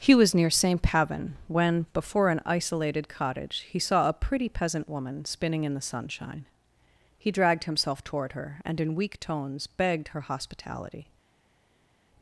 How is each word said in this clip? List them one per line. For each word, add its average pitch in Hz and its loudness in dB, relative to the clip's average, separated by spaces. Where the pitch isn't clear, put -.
He 277 10
was 220 8
near 170 6
Saint 180 2
Pavin, 151 2
when, 170 2
before 196 2
an 160 0
isolated 156 -2
cottage, 135 -6
he - -6
saw 175 2
a 160 0
pretty 247 -2
peasant 160 -2
woman 143 -6
spinning 160 -2
in 143 -2
the 135 -6
sunshine. 135 -8
He - -2
dragged 175 2
himself 151 -2
toward 135 -4
her, 143 -10
and 160 -2
in 160 0
weak 202 -4
tones 143 -6
begged 175 -2
her 151 -8
hospitality. - -10